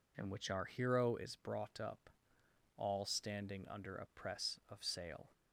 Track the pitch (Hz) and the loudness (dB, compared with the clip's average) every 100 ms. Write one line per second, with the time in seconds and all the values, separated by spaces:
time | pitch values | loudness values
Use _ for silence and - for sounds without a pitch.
0 | _ - 98 98 - 95 90 - 127 127 | _ -6 -4 -2 0 0 0 0 6 8
1 | 120 113 117 - - 107 104 - 110 110 | 6 4 -2 -6 -2 0 -2 -2 -4 -4
2 | - - _ - _ _ _ - 104 101 | -16 -20 _ -20 _ _ _ -2 2 2
3 | 101 - 107 104 98 98 - 107 95 95 | 2 0 0 -2 -2 -4 -4 -6 -6 -6
4 | - - 98 95 - - - 104 - - | -8 -6 -4 -2 -2 -4 -10 -6 -4 -2
5 | 85 76 - _ _ | -4 -6 -10 _ _